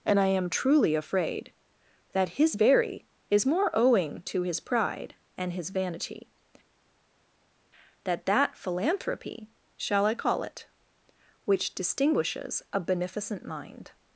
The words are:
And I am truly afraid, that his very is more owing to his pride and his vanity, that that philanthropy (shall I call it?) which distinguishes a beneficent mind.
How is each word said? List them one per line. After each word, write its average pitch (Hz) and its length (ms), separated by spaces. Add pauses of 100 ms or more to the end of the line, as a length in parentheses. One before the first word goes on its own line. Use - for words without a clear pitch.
And 202 140
I 190 80
am 190 220
truly 254 460
afraid, 156 580 (600)
that 190 160
his 302 260
very 214 540 (220)
is 208 160
more 349 280
owing 202 500
to 180 200
his 175 160
pride - 560 (220)
and 180 160
his 175 160
vanity, 190 640 (1700)
that 175 220
that 247 300
philanthropy - 960 (260)
(shall 202 300
I 214 80
call 220 300
it?) - 260 (760)
which 190 280
distinguishes - 880 (120)
a 190 80
beneficent 180 640
mind. - 480 (220)